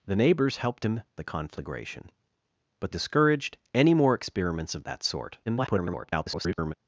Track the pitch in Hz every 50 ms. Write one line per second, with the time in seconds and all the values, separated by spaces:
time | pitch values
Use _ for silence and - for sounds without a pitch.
0 | _ 98 98 101 117 156 185 131 135 135 - - - 120 120 _ - 107 113 117
1 | - _ _ - 78 - - 80 76 76 - - 73 78 69 58 57 - - -
2 | - - _ _ _ _ _ _ _ _ _ _ _ _ _ _ 98 95 - 85
3 | - - - 147 151 151 151 143 - - - _ _ _ - 123 143 165 170 160
4 | 143 131 123 - - - _ 101 90 87 82 82 80 - - 73 69 - 65 62
5 | - - - 73 57 - - _ _ 110 117 123 131 - 110 95 87 87 87 60
6 | - _ - 78 78 - - 85 - 87 95 - 82 78 78 _ _